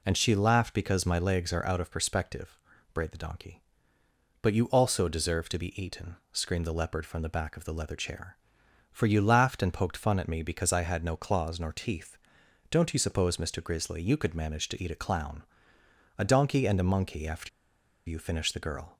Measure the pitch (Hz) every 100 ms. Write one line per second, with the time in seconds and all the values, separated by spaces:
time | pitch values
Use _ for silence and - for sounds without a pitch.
0 | - 92 - 101 107 117 113 - - 95
1 | 90 87 92 92 87 85 - 90 85 -
2 | - 95 - - - _ _ - _ -
3 | 78 - 80 - - 87 _ _ _ _
4 | _ _ _ _ 113 107 117 131 127 -
5 | 87 80 85 82 - 87 87 - 90 -
6 | 87 90 _ - - 87 82 82 80 80
7 | 80 82 80 85 78 - 80 80 76 78
8 | - - 95 - _ _ _ _ _ -
9 | 113 104 101 117 127 - 95 - 90 -
10 | 110 95 82 82 80 - 92 90 85 87
11 | 82 80 - 95 80 82 82 - - 85
12 | - - _ _ _ _ _ 156 165 -
13 | - - 90 - 85 - - 80 - 85
14 | 92 151 87 82 78 76 - - 90 -
15 | - 90 76 76 - _ _ _ _ _
16 | _ - 104 131 143 139 110 98 90 95
17 | 92 76 78 80 - _ _ _ _ _
18 | - 80 - 82 78 - - 69 71